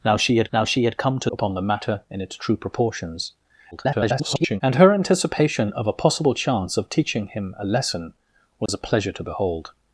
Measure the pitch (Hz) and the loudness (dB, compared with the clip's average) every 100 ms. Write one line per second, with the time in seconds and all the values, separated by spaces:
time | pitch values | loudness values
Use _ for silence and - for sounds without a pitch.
0 | 110 107 - 117 110 117 110 - 117 - | 2 2 4 2 4 0 2 2 2 2
1 | 135 131 120 - 104 95 101 104 - 101 | -2 0 -2 -2 -2 -2 -2 -2 -2 -4
2 | _ 98 95 - - 107 98 - 117 - | _ -10 -8 -8 -2 -2 -2 0 -2 -2
3 | 85 82 - _ _ _ - - 135 143 | -10 -8 -12 _ _ _ -20 -4 -2 0
4 | 110 131 156 - 170 - 135 135 190 208 | 2 0 0 0 0 0 0 6 6 6
5 | 180 185 165 - 151 - 104 - 107 - | 2 2 0 2 0 2 -2 0 -4 2
6 | 160 - 151 117 - 117 90 - 101 - | 2 4 0 2 0 -2 0 -4 -2 -2
7 | - 117 101 107 98 - 101 120 - 87 | -2 -4 -6 -8 -8 -6 -2 -2 -2 -6
8 | 82 - _ _ _ _ 107 98 - 113 | -8 -14 _ _ _ _ -4 -4 0 0
9 | 98 - - 82 98 82 - _ _ | 0 -6 -8 -2 -2 -2 -8 _ _